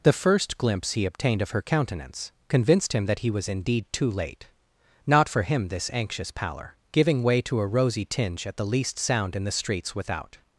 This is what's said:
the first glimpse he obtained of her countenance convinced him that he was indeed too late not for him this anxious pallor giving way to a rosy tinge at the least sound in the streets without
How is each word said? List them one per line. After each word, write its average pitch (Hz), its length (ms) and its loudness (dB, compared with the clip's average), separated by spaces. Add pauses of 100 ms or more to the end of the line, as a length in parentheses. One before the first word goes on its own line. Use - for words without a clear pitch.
the 147 100 8
first - 440 0
glimpse 107 360 -2
he 107 140 0
obtained 107 360 0
of 98 100 -2
her 104 100 -2
countenance 95 680 -4 (160)
convinced 143 460 4
him 104 120 2
that 101 140 0
he 120 100 0
was 104 180 -2
indeed 104 440 -2
too 135 180 0
late 87 380 -6 (580)
not 147 240 6
for 110 140 0
him 117 240 0
this - 260 -6
anxious 110 380 -6
pallor - 440 -8 (160)
giving 151 300 4
way 120 220 4
to 120 160 -2
a 101 80 0
rosy 113 380 0
tinge 95 420 -4
at 98 100 -10
the 104 80 -2
least 123 320 -2
sound 101 380 0
in 98 80 -2
the 101 80 -2
streets - 440 -4
without - 440 -6 (180)